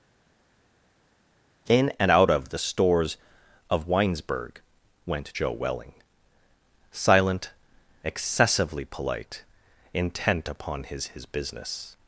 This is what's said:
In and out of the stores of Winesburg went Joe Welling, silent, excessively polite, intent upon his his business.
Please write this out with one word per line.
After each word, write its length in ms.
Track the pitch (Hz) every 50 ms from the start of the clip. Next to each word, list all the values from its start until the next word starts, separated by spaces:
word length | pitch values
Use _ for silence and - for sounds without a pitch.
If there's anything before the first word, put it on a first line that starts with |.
| _ _ _ _ _ _ _ _ _ _ _ _ _ _ _ _ _ _ _ _ _ _ _ _ _ _ _ _ _ _ _ _ _ -
In 240 | 113 127 135 139 - -
and 120 | 101 92
out 200 | 85 90 95 85
of 200 | 78 73 - -
the 80 | - -
stores 580 | - - - - 95 90 87 85 80 76 - - _ _ _ _ _ _ _ _ _ _
of 200 | - 85 80 85
Winesburg 720 | 90 95 104 98 87 76 - - 69 62 60 - _ - _ _ _ _ _ _ _ _ _
went 300 | 90 80 71 71 -
Joe 200 | - - 80 69
Welling, 420 | 58 57 64 65 65 60 58 - - _ _ _ _ _ _ _ _ _ _ _ _ _ _ _ _ _ _ _
silent, 600 | - - - - 95 95 95 95 92 92 - - - _ _ _ _ _ _ _ _ _ -
excessively 800 | 80 - - - - - - 120 110 - - 92 76 78 71 67
polite, 600 | - - - 69 65 62 57 55 _ - - - _ _ _ _ _ _ _ _ _ -
intent 560 | 90 90 87 - - - - 95 82 - 73
upon 340 | 71 _ - - 71 69 69
his 240 | - 73 69 - -
his 160 | - - 62
business. 720 | _ - 73 71 - 58 57 - - - - - - - _ _